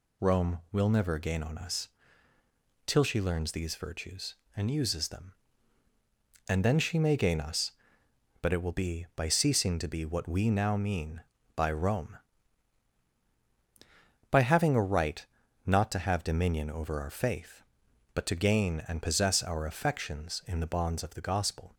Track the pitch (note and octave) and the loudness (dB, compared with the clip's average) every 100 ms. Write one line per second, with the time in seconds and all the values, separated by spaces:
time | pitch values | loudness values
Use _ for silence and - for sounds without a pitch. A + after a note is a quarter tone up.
0 | _ _ F#2+ F#2 F2 E2+ - G2+ G#2 A2 | _ _ 2 4 2 -2 -4 0 4 4
1 | F#2 D#2+ D#2+ D#2+ D#2 D#2 F2 - - _ | 2 -2 -2 -4 -4 -10 -6 -8 -8 _
2 | _ _ _ _ _ _ _ _ - D3+ | _ _ _ _ _ _ _ _ 0 2
3 | C#3 A2 F#2+ E2+ D#2+ E2 E2 - - E2+ | 4 0 0 0 -2 -4 -6 -8 -10 -10
4 | F2 F#2 - - _ - G2+ D3+ A#2+ D#2+ | -14 -12 -14 -14 _ -6 -2 -2 -2 -2
5 | - - F#2 _ _ _ _ _ _ _ | -6 -8 -16 _ _ _ _ _ _ _
6 | _ _ _ - - F#2+ G2+ D#3+ - E3 | _ _ _ -20 0 2 4 4 2 2
7 | D#3 C#3+ F#2 D#2+ D#2 E2+ - _ _ _ | 2 4 4 2 -2 -4 -4 _ _ _
8 | _ _ _ _ E2+ F2 F2+ E2+ F2+ E2 | _ _ _ _ -2 0 -2 -2 -4 -4
9 | E2+ - D#2+ - D3 C#3 F#2 E2+ D#2 D#2+ | -8 -4 0 2 2 2 0 -2 -2 -4
10 | D#2 E2+ E2+ F2 A2+ G2+ G#2 G#2 G2+ F#2+ | -2 -4 0 0 2 2 2 0 -2 -2
11 | D2+ E2 - _ _ - D#2 D#2 F#2 G#2+ | -6 -10 -16 _ _ -2 0 2 0 -2
12 | - - _ _ _ _ _ _ _ _ | -6 -16 _ _ _ _ _ _ _ _
13 | _ _ _ _ _ _ _ _ - - | _ _ _ _ _ _ _ _ -20 -20
14 | _ _ _ C#3 B2 E3 E3 B2+ F#2+ G2 | _ _ _ 4 6 4 6 4 4 2
15 | D#2 - - _ _ _ - F#2+ G#2+ F#2+ | 2 -2 -16 _ _ _ 2 4 4 -2
16 | G2 F2 - D#2+ F2+ D#2+ D2+ D#2 D#2 D2 | 0 0 0 0 2 0 -4 -6 -6 -6
17 | D2 - B2+ F2+ - - _ _ _ _ | -6 -4 -2 -2 -8 -20 _ _ _ _
18 | _ - - F2 G2+ G#2+ F#2+ D#2+ - E2 | _ -6 -2 0 4 4 2 -2 -4 -4
19 | - F2+ G2 - - D#2+ D#2 - D3 - | -2 2 2 0 -2 -4 -6 -4 -4 -4
20 | - D2+ D#2+ - - E2+ E2 F2 E2+ E2+ | -8 -8 -8 -10 -4 -4 -2 0 0 -2
21 | D#2 - - G2 G2 - - | -6 -8 -4 -2 -2 -6 -18